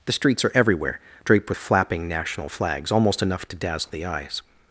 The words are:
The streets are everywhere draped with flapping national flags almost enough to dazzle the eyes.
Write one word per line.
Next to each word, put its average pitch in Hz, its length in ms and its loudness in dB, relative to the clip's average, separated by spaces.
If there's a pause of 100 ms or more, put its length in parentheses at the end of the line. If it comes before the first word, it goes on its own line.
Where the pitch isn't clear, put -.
The 139 60 -2
streets - 320 2
are 110 100 2
everywhere 87 460 2 (240)
draped 104 260 4
with 98 80 -2
flapping 92 520 0
national 82 420 -6
flags 78 420 -4
almost 110 300 4
enough 92 280 -2
to - 80 -12
dazzle 80 340 -6
the 80 140 -8
eyes. 76 380 -8 (280)